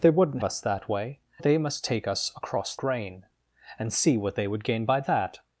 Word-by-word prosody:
They 165 - +10
wouldn't 160 -6 +4
us - - -1
that 100 -1 -2
way, 110 +6 -3 0.2
they 145 +1 +4
must 150 -2 -2
take 115 -5 -1
us 100 0 0
across - - -4
grain, 105 -9 -4 0.5
and 110 0 -4
see 140 +1 +5
what 100 -2 -2
they 100 - 0
would 105 +1 -4
gain 115 -3 0
by 135 +2 +3
that. - - 0
115 Hz, 205 wpm, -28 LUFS, 100-140 Hz, 0.5 s, They